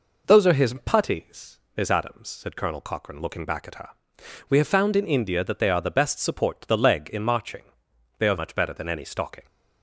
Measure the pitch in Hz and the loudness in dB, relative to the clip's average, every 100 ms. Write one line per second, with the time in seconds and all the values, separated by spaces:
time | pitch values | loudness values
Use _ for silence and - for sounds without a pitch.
0 | _ _ - 214 185 139 123 127 - 220 | _ _ 6 6 8 4 2 0 0 0
1 | - 85 - - - - _ - 98 90 | 2 -4 -6 -20 -20 -20 _ -6 0 0
2 | - - - - - - 92 76 - 80 | 0 -16 -16 -12 -12 -6 -6 -6 -8 -10
3 | - 73 82 - 80 80 - - - _ | -10 -8 -8 -6 -6 -6 -8 -16 -18 _
4 | _ _ - - - 135 151 190 208 196 | _ _ -20 -20 0 2 4 2 2 0
5 | 202 139 98 87 98 107 104 87 87 82 | 2 0 0 -2 -2 0 2 2 2 0
6 | 147 - - - - - - 107 127 82 | 0 -2 -6 -2 -2 -2 -2 4 4 2
7 | 76 107 110 117 - - _ _ _ _ | -4 -4 -2 -2 -4 -16 _ _ _ _
8 | _ _ 110 92 80 - 82 - 85 80 | _ _ 0 0 -4 -4 -4 -4 -6 -6
9 | 69 - 78 - _ _ _ _ | -6 -8 -8 -10 _ _ _ _